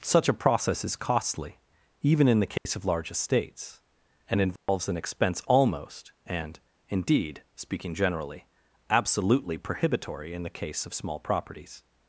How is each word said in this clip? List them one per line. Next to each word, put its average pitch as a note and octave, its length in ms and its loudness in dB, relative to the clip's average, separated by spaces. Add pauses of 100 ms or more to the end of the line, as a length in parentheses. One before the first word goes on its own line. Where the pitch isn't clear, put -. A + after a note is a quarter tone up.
Such - 240 4
a C3+ 60 4
process A2+ 500 2
is - 120 -4
costly, - 640 -2 (420)
even D3 260 6
in A#2 120 6
the G2+ 80 2
case - 280 -4
of F#2+ 100 -10
large E2 260 -2
estates, - 720 -4 (460)
and G2+ 140 2
involves F#2+ 480 -2
an F2+ 80 -2
expense - 480 -2
almost, B2 680 2 (140)
and, D#2+ 340 -6 (300)
indeed, F#2+ 540 0 (120)
speaking - 380 -8
generally, E2 540 -2 (420)
absolutely G#2+ 680 2
prohibitory E2+ 760 -4
in F2 100 -6
the E2+ 60 -6
case - 360 -8
of - 80 -12
small D#2 260 -6
properties. - 640 -4 (240)